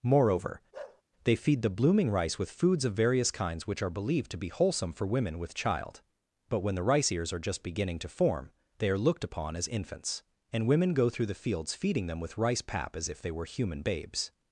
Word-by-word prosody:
Moreover, 125 -8 +4 0.6
they 115 -2 +5
feed 145 -5 +2
the 115 - +3
blooming 160 - +5
rice 90 -5 0
with - - -4
foods 175 -3 +3
of 125 -5 +1
various 120 +4 +4
kinds 80 -2 -4
which 100 - -4
are 95 - 0
believed 110 - -1
to - - -6
be 95 - -6
wholesome 165 - +2
for 90 +5 -4
women 100 -7 -1
with 85 - -8
child; - - -2 0.5
but - - +1
when 100 0 -1
the 90 - -2
rice 135 -1 +5
ears 85 -2 -2
are 90 - -4
just 80 - -4
beginning 90 0 -3
to - - -8
form, - - +1 0.3
they 105 - +2
are 95 - +2
looked 165 - +2
upon 80 -2 -5
as 85 +1 -2
infants, 110 -6 -4 0.3
and 115 0 0
women 175 +7 +5
go 125 -6 +4
through 120 -1 -2
the 100 - -7
fields 80 -1 -2
feeding 190 - -1
them 80 -1 -5
with 85 +8 -8
rice 115 +1 +2
pap - - -5
as - - -1
if - - -10
they 85 - -4
were 85 +1 -6
human 85 - -4
babes. - - -2
105 Hz, 225 wpm, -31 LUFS, 85-130 Hz, 0.6 s, they